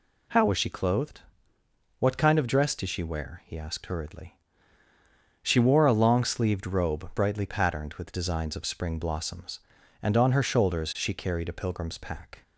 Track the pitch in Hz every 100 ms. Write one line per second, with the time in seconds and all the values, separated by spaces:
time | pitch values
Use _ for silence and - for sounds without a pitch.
0 | _ _ _ 233 214 95 - - 92 101
1 | 147 - - _ _ _ _ _ _ _
2 | 127 - 156 156 123 135 143 - 92 -
3 | 82 78 85 85 _ 80 78 - - 87
4 | 76 80 85 _ _ _ _ _ _ _
5 | _ _ _ _ - 127 120 147 147 110
6 | 113 120 120 - 113 101 95 95 85 78
7 | - - 101 104 98 - 90 78 76 -
8 | 85 92 87 82 80 82 - - 87 80
9 | 82 78 - 87 - - _ _ _ _
10 | - 107 127 135 131 127 95 85 78 -
11 | - 95 95 85 85 - 92 90 82 -
12 | - 78 - - _